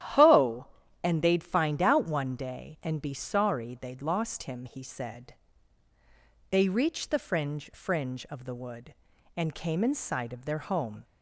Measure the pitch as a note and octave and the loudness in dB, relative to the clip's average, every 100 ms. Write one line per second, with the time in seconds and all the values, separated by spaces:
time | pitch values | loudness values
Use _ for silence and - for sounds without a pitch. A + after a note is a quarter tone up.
0 | - - D#4 F#3+ B2+ A#2 - - _ _ | 0 8 10 10 6 -2 -12 -20 _ _
1 | F3 E3 E3+ F3 - F3+ D#3 C#3+ F#3 C#4 | 0 2 4 2 2 0 0 2 4 4
2 | E3 D3+ C3 B2+ C3 B2+ C3 D#3 D#3+ D#3 | 2 -2 -2 -4 -6 -8 -14 -8 -4 -4
3 | C#3+ C#3 - G3+ G#3 C#3 A#2 B2 B2+ C3 | -4 -8 -2 0 2 0 -4 -8 -10 -6
4 | C#3+ F#3+ A3+ - - B2 B2 C3+ B2+ - | -4 -2 -4 -8 -10 -10 -10 -12 -14 -10
5 | A#2+ A#2 B2 - _ _ _ _ _ _ | -10 -10 -18 -20 _ _ _ _ _ _
6 | _ _ _ _ _ F#3+ G3 G3+ D#4 - | _ _ _ _ _ 2 4 2 0 -2
7 | - D4 - E3+ C#3+ D3 - - - E3+ | -4 -4 0 -2 -2 -6 -10 -12 -2 -2
8 | C3 B2+ - C3 B2+ A#2+ B2 A#2+ A#2+ - | -2 -8 -10 -12 -10 -10 -10 -12 -16 -20
9 | _ _ _ - D#3+ - E3+ E3 A#3 D4 | _ _ _ -4 -4 -4 -4 0 0 -2
10 | - C3+ A#2+ A#2+ C#3 D3+ - F3+ A#2 G#2+ | -4 -6 -6 -8 -6 -6 -2 -4 -2 -8
11 | - _ | -18 _